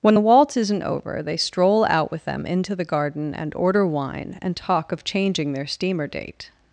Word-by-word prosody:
When 215 0 +7
the 210 - +7
waltz 265 +5 +6
isn't 205 -6 0
over - - -5
they 150 0 -4
stroll 195 +6 +3
out 160 -6 +2
with 165 -2 -8
them - - -6
into 185 +4 -2
the 180 -2 -4
garden, 150 -1 -3
and 155 -2 -7
order 190 +3 +3
wine, 145 -6 -5
and 185 -2 -4
talk 180 -2 -2
of 170 - -5
changing 190 -7 -1
their 135 +1 -6
steamer 175 0 -2
date. - - -11
180 Hz, 205 wpm, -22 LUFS, 150-200 Hz, -, When